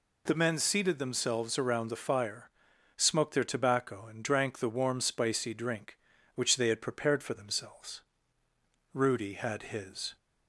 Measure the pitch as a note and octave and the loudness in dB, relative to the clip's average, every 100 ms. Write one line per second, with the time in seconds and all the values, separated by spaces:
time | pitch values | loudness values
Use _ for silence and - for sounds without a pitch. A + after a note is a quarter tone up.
0 | _ _ - D#3 E3 D#3 - G3+ F#3+ C#3+ | _ _ -2 4 2 2 0 2 0 0
1 | C3 A#2+ C3 A#2 A2+ - B2+ A#2 A2+ A#2 | -2 -2 0 0 -2 -2 2 0 0 -6
2 | - C3+ A2+ A2 - _ _ _ _ - | 0 0 0 -6 -18 _ _ _ _ 0
3 | - D#3+ D3+ C#3 B2 B2+ B2+ B2 - G2+ | 2 4 2 2 0 2 4 2 0 -14
4 | A2 A2 A2 C#3 C3+ - A#2+ A#2 C3 B2+ | -14 -10 0 2 2 -2 -2 0 0 2
5 | - - A#2 G#2+ A#2+ A2 A#2+ A2 G#2 - | -2 0 0 0 -4 -4 -4 -6 -10 -20
6 | _ _ _ - B2 - A#2 A2+ - - | _ _ _ -2 2 4 4 2 -2 -2
7 | D3+ C#3+ - A#2 G#2 - - - - - | 0 0 -2 -8 -4 -6 -6 -16 -14 -16
8 | _ _ _ _ _ _ _ _ _ C3+ | _ _ _ _ _ _ _ _ _ 2
9 | C3+ A#2+ G2 G2 A#2 G#2 - A2+ F#2+ - | 2 2 -2 -6 -6 -6 -6 -8 -8 -10
10 | - - _ _ | -10 -10 _ _